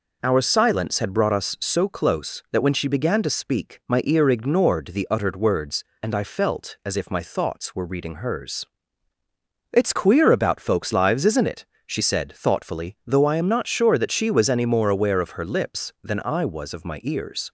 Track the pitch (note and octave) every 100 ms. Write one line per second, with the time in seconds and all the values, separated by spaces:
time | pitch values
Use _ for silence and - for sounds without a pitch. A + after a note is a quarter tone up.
0 | _ _ B2 C3 - A3 A#3 G2+ F2 -
1 | G#2+ G2+ G#2+ G2+ - - - E3+ G3 -
2 | D3 E2 D2 - _ A2 C3+ C#3 C#3 C3+
3 | D#3 G#3+ E3+ - - B2 - - - B2
4 | - D#3+ C#3+ A#2+ B2 F3 E3 E2+ D2 F#2
5 | - G#2+ G2+ E2+ A2 F2+ D2 - - _
6 | G#2+ G#2+ G2+ - F#3+ E2+ - - G2+ G2
7 | - F2+ E2+ - D3 - - - F2 F2+
8 | E2 D#2+ A#2+ E2 C2 - - _ _ _
9 | _ _ _ _ _ _ _ A#3+ B3 -
10 | F#3 C#4 D4 A#2 G2+ - - F2+ - G2+
11 | F#2+ B2 F3 A#3+ C#3+ - - _ - -
12 | - F2+ D2 - B2 G2+ - E2 E2+ -
13 | - C#3 C#3+ D#3+ F3 A#3 - - A#3 C#3+
14 | G#2+ - A3+ D3 A2 A#2+ A#2+ A#2 G#2+ G2
15 | G#2 F#2+ E2+ - E2+ D#3+ - - - _
16 | - G#2 A2 D#3+ C#3+ D#2 D2 E2+ E2 D2+
17 | B2+ D3 D2 - -